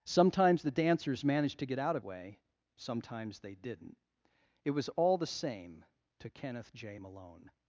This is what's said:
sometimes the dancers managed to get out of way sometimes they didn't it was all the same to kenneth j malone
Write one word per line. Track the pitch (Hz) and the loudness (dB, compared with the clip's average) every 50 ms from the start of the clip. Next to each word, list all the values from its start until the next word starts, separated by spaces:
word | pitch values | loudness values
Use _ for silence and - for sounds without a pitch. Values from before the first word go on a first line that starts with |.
| _ | _
sometimes | - - 185 175 185 - 190 190 180 175 151 - | 2 6 8 8 8 8 6 6 6 6 4 2
the | 151 | 0
dancers | 127 - 160 165 170 160 - 147 131 117 - | 0 2 4 4 2 2 2 -4 -4 0 2
managed | 143 143 151 147 139 - - | 2 2 2 0 0 -2 -6
to | 143 | -6
get | 131 131 127 | -4 -4 -2
out | 139 160 165 | -2 -2 -2
of | 135 107 | -2 -4
way | 101 92 90 87 98 104 _ _ _ _ _ _ _ _ | -6 -10 -10 -12 -14 -16 _ _ _ _ _ _ _ _
sometimes | _ - - 117 117 - - 120 113 110 107 95 - | _ -8 -6 -6 -6 -6 -6 -10 -8 -8 -10 -12 -12
they | - 98 98 | -14 -16 -16
didn't | 95 95 120 110 80 82 82 - _ _ _ _ _ _ _ _ _ _ _ _ _ _ | -12 -12 -12 -12 -12 -14 -20 -20 _ _ _ _ _ _ _ _ _ _ _ _ _ _
it | 147 | -2
was | 143 147 127 - | 0 0 -2 -2
all | - - 170 180 190 | 0 2 4 4 4
the | 175 165 | 2 0
same | - - - - 147 113 98 87 85 82 82 - _ _ _ _ _ _ _ | -6 -4 -6 -4 -6 -6 -6 -12 -14 -16 -20 -20 _ _ _ _ _ _ _
to | - 117 | -16 -16
kenneth | _ - - 135 120 120 113 - - | _ -10 -10 -8 -8 -10 -12 -14 -16
j | 117 117 107 101 | -14 -14 -12 -12
malone | 104 95 95 95 98 92 87 82 85 82 92 _ _ _ | -12 -14 -14 -14 -16 -16 -18 -18 -20 -20 -20 _ _ _